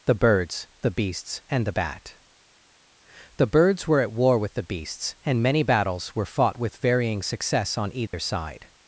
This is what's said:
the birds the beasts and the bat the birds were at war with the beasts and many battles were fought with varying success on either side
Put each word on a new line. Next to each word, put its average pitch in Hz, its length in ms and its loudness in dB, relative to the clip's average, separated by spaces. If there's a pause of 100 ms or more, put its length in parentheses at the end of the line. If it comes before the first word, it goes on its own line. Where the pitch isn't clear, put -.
the 127 80 4
birds 101 520 2 (140)
the 120 80 0
beasts - 580 -4
and 120 200 -2
the 101 40 -2
bat 87 460 -6 (1200)
the 135 120 2
birds 180 380 4
were 156 140 2
at 110 140 -2
war 123 260 4
with 104 140 -2
the - 100 -4
beasts - 640 -8
and 123 180 2
many 139 180 2
battles 104 540 0
were 104 100 0
fought 117 320 0
with 117 200 -4
varying 120 440 0
success - 560 -4
on 104 140 -4
either 113 280 -6
side 80 500 -6 (180)